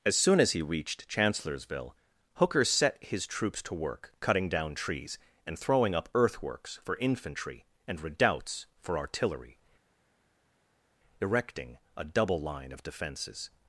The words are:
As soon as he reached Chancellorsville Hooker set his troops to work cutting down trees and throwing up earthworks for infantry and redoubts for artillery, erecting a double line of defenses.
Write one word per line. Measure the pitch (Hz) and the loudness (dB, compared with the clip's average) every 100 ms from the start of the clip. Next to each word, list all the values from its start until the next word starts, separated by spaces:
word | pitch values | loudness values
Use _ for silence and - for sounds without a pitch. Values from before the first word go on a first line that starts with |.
As | 104 - | 2 4
soon | - 190 | 6 8
as | 123 | 6
he | 85 | 4
reached | 76 80 - - - | 0 -2 -4 -10 -6
Chancellorsville | - 107 104 82 69 - 71 62 - _ _ _ | 2 2 2 -6 -8 -6 -8 -8 -16 _ _ _
Hooker | - 175 156 | 0 2 4
set | 120 - 147 - | 4 4 2 0
his | - 98 - | -6 -6 -4
troops | - 107 - | -2 -2 -4
to | - | -8
work | 85 78 57 - _ | -4 -4 -6 -14 _
cutting | - 98 92 | 0 2 2
down | 82 78 | 0 -2
trees | 73 - 73 - - _ _ | -4 -4 -4 -6 -12 _ _
and | - 85 | -10 -6
throwing | - 135 110 | 2 4 4
up | 85 - | 2 0
earthworks | 123 117 - 73 60 - - | 4 4 2 -8 -8 -12 -12
for | - 92 | -6 0
infantry | 127 127 - 71 - 60 _ _ | 0 0 -4 -6 -8 -10 _ _
and | - 85 | -8 -6
redoubts | 78 76 117 69 - - - _ | -6 4 4 4 -6 -12 -12 _
for | - 82 | -4 -2
artillery, | 71 - 113 69 62 - _ _ _ _ _ _ _ _ _ _ _ _ _ _ _ _ | -2 -2 -2 -2 -12 -20 _ _ _ _ _ _ _ _ _ _ _ _ _ _ _ _
erecting | 98 117 - - 64 60 _ | 2 2 0 -10 -12 -16 _
a | - | -10
double | 78 110 101 85 | -2 2 4 2
line | 73 69 65 | 0 -6 -10
of | 65 | -10
defenses. | - - 78 67 - - - _ | -12 -8 -8 -6 -10 -10 -14 _